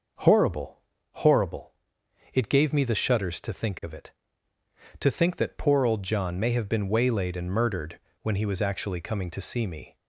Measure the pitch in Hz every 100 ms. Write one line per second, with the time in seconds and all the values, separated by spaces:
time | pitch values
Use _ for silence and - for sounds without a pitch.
0 | _ - - 220 131 78 71 - _ _
1 | _ - 151 135 92 80 - _ _ _
2 | _ _ _ - 117 139 151 147 123 107
3 | - 120 95 - - - 110 92 80 78
4 | - _ _ _ _ _ _ _ - -
5 | 139 - 175 - 107 - - 143 123 107
6 | 95 104 92 90 117 120 101 110 98 110
7 | 127 110 92 87 90 101 117 98 78 -
8 | _ _ 113 101 104 92 101 95 104 90
9 | - 104 90 101 - 123 107 78 - _